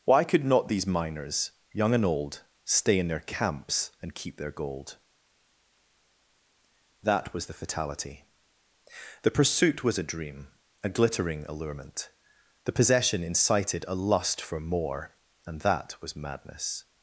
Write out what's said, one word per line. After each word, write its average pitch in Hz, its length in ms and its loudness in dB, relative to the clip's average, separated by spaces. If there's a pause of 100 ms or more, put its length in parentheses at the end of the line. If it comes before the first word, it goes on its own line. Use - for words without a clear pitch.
Why 139 200 6
could 156 200 2
not 131 240 4
these 95 200 0
miners, 80 640 -2 (220)
young 107 200 2
and 120 100 4
old, 73 400 0 (200)
stay - 360 2
in 87 100 0
their 78 100 -2
camps - 720 -4 (100)
and 87 140 -10
keep - 220 -10
their 76 140 -6
gold? 69 460 -8 (2000)
That 101 300 0
was 87 140 -6
the 78 60 -12
fatality. 73 720 -8 (1000)
The - 80 4
pursuit - 520 4
was 113 160 2
a 87 40 -2
dream 73 460 -8 (320)
a 104 80 -2
glittering 92 600 2
allurement; 73 600 -8 (520)
the - 80 -2
possession 120 500 4
incited 87 680 2
a 92 60 -2
lust 95 460 0
for 80 200 -6
more, 78 560 -4 (280)
and 80 180 -10
that - 380 0
was - 140 -12
madness. - 720 -10 (180)